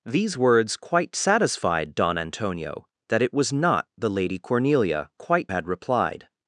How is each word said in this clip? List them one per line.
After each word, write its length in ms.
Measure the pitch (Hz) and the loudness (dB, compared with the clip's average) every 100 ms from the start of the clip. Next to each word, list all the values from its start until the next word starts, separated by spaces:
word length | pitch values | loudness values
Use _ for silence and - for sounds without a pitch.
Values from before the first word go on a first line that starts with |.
These 300 | 117 147 214 | -2 -2 -2
words 420 | 156 127 113 110 - | 2 4 4 2 -6
quite 380 | - 175 175 | -2 -2 -2
satisfied 760 | - - 214 175 - 92 82 78 | -2 0 2 2 0 0 0 -2
Don 240 | - 87 85 | 0 0 0
Antonio 720 | 82 - 104 87 76 - _ _ _ | -6 -6 -6 -6 -8 -10 _ _ _
that 120 | 113 | 0
it 100 | 123 | 2
was 220 | 143 135 | 0 0
not 320 | 139 170 107 - | 0 2 0 -2
the 140 | _ 113 | _ -4
Lady 300 | 98 92 92 | -2 -2 -4
Cornelia 720 | - 123 135 147 98 76 71 | -2 0 2 2 2 -2 -6
quite 380 | _ - 170 - | _ -2 -2 0
had 180 | 92 85 | -4 -4
replied. 640 | 90 - 120 87 76 - _ | -8 -2 0 0 -4 -18 _